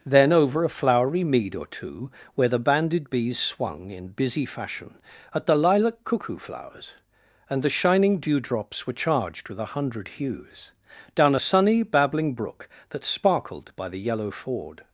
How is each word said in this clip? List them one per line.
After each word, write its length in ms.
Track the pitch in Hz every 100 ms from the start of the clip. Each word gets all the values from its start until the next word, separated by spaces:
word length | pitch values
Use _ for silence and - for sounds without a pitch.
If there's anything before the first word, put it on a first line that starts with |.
Then 280 | 139 139 139
over 300 | 170 143 143
a 60 | 170
flowery 540 | - 135 120 131 175
mead 320 | 170 131 98
or 120 | 90 73
two, 440 | - - 73 131 - -
where 160 | - 123
the 100 | 123
banded 500 | 123 147 160 170 143
bees 280 | 127 117 123
swung 540 | - - 113 78 92
in 180 | 92 92
busy 360 | 95 131 151
fashion 500 | 127 - 101 - - - _ - -
at 120 | 151
the 100 | -
lilac 480 | 151 165 202 226 226
cuckoo 340 | - 240 - -
flowers, 560 | - 62 69 - - - _ _ _ _ _
and 120 | 135
the 80 | 143
shining 500 | - 180 190 196 196
dewdrops 680 | 151 143 117 117 101 - -
were 60 |
charged 560 | 123 165 143 92 - -
with 100 | 101
a 140 | 104 143
hundred 300 | 143 113 98
hues, 640 | - 139 110 - - - _ _ - -
down 220 | - 147
a 60 | 135
sunny, 440 | - 190 202 226
babbling 500 | 226 147 143 151 156
brook 360 | 117 104 - - - _
that 140 | 143
sparkled 680 | - - 196 175 - 78 - -
by 140 | 92
the 100 | 95
yellow 320 | 107 113 107
ford. 520 | - - 120 76 80 -